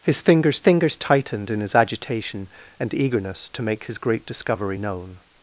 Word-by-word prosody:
His 155 Hz, -5 st, +4 dB
fingers 160 Hz, -5 st, +5 dB
fingers 170 Hz, -4 st, +4 dB
tightened 135 Hz, -7 st, 0 dB
in 105 Hz, -2 st, -3 dB
his 105 Hz, +1 st, -1 dB
agitation 115 Hz, -3 st, 0 dB, 0.3 s
and -, -, -5 dB
eagerness 110 Hz, -9 st, -2 dB
to 125 Hz, -, -8 dB
make 110 Hz, -1 st, -4 dB
his 120 Hz, -, -8 dB
great 115 Hz, -3 st, -2 dB
discovery 100 Hz, -4 st, -2 dB
known. 95 Hz, -2 st, -8 dB
115 Hz, 165 wpm, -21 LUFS, 100-135 Hz, 0.3 s, fingers